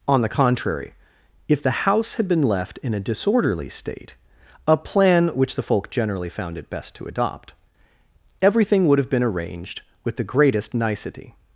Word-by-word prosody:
On 135 -3 +4
the 110 - 0
contrary, 125 -1 0 0.5
if 150 -2 +2
the 130 - +1
house 215 - +1
had 220 - -1
been 170 -4 +2
left 100 -7 -1
in 120 -5 -4
a 105 - -2
disorderly 115 - 0
state, - - -9 0.5
a 155 0 +6
plan 180 -3 +4
which 130 -4 -1
the - - -3
folk 100 - -1
generally 100 -7 -3
found 85 -1 -8
it - - -12
best - - -9
to - - -12
adopt, - - -5 0.9
everything 200 -2 +4
would 140 -1 +5
have 135 -1 -1
been 125 -3 +1
arranged 90 -5 -5 0.2
with - - -4
the - - -2
greatest 125 -6 +2
nicety. 115 -3 -4
130 Hz, 170 wpm, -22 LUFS, 105-170 Hz, 0.9 s, a